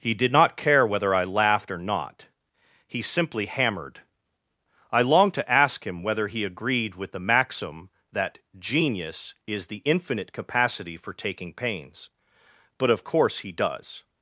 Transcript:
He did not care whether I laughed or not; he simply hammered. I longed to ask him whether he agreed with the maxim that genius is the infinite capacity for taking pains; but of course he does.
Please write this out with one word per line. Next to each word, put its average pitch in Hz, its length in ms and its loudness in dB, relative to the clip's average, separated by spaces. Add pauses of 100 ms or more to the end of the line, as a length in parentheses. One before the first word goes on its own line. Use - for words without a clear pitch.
He 113 140 -2
did 120 160 0
not 151 260 6
care 143 280 4
whether 101 280 2
I 92 120 4
laughed 104 460 2
or 95 60 -4
not; 87 520 -6 (600)
he 123 140 -6
simply 120 420 -2
hammered. 95 560 -2 (880)
I 117 120 4
longed 170 320 6
to 123 180 -4
ask 135 340 2
him 90 160 -6
whether 107 260 0
he 104 180 -4
agreed 107 500 -4
with 92 160 -8
the 95 100 -10
maxim 95 720 -2 (220)
that 95 260 -4 (180)
genius 98 760 -4 (140)
is 104 180 -6
the 107 160 -12
infinite 143 500 -2
capacity 104 680 -4
for - 160 -12
taking - 380 -8
pains; 90 600 -8 (680)
but 127 140 2
of 107 120 2
course 147 360 2
he 98 120 -10
does. 85 520 -6 (180)